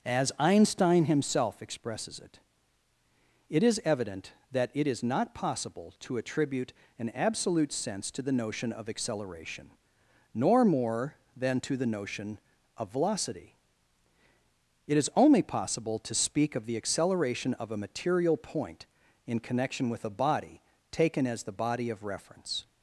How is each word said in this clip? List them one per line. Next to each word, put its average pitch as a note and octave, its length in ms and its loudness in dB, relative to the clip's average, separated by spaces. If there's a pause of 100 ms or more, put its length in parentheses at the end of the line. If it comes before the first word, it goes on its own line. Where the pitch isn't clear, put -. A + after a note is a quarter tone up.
As B2+ 340 0
Einstein F3 640 6
himself C#3 580 0
expresses - 600 -10
it: - 180 -20 (1080)
It D#3+ 160 4
is A3+ 180 4
evident A2+ 500 -2 (160)
that B2+ 240 0
it D3 140 0
is B2 160 0
not D3+ 320 -2
possible G2 640 -6
to - 180 -6
attribute C3+ 560 -2 (240)
an A#2 120 -6
absolute E3 640 0
sense G2 400 -8
to C#3 100 -8
the C3+ 80 -4
notion A#2 400 -2
of A2 180 -10
acceleration, G2 840 -8 (640)
nor F#3+ 300 6
more B2+ 540 2 (180)
than B2+ 260 0
to - 140 -2
the B2+ 120 0
notion G#2 520 -6 (380)
of G2+ 160 -8
velocity. C#3+ 640 -2 (1300)
It D3+ 100 2
is C#3+ 200 2
only B3 260 8
possible A2 560 -4
to - 160 -10
speak - 400 0
of A2+ 100 -4
the A#2 120 -4
acceleration D3+ 800 0
of A2+ 140 -8
a A2 80 -6
material E3+ 600 0
point F#2+ 500 -8 (400)
in A#2 140 0
connection B2 480 -2
with A2+ 160 -6
a A2 60 -4
body G2+ 520 -2 (300)
taken D#3+ 340 2
as A#2 160 -4
the G#2 100 -10
body A#2 360 -2
of G#2 160 -8
reference. - 640 -8 (160)